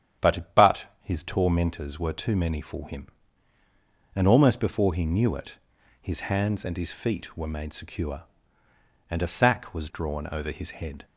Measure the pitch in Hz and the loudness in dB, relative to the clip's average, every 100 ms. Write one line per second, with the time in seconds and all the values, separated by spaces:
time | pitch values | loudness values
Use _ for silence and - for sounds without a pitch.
0 | _ _ 87 90 - - 101 - - _ | _ _ 2 2 0 6 6 6 -8 _
1 | - 85 - - 90 85 85 - 73 71 | -6 -6 -2 0 2 2 0 -2 -10 -4
2 | 82 78 - 101 82 78 - 80 78 - | -4 -4 -2 0 0 -2 -6 -10 -10 -12
3 | - _ _ _ _ _ _ _ _ _ | -12 _ _ _ _ _ _ _ _ _
4 | _ 98 92 123 139 - 104 - 98 85 | _ 2 6 8 6 4 -2 2 2 2
5 | 80 90 117 69 - - _ _ _ _ | 0 2 0 -2 -10 -20 _ _ _ _
6 | - 90 - 98 104 101 - 87 85 - | -8 -6 -2 0 0 -2 -4 -4 -6 -4
7 | 117 98 - - 78 76 78 - - - | -4 -4 -8 -8 -6 -6 -8 -10 -10 -6
8 | 78 71 - _ _ _ _ _ _ _ | -6 -6 -12 _ _ _ _ _ _ _
9 | _ 87 85 - 123 - - 87 78 - | _ -4 -2 2 2 2 -6 -8 -8 -6
10 | 78 73 78 78 76 73 78 - 78 73 | -6 -4 -6 -6 -6 -6 -10 -8 -10 -10
11 | - | -16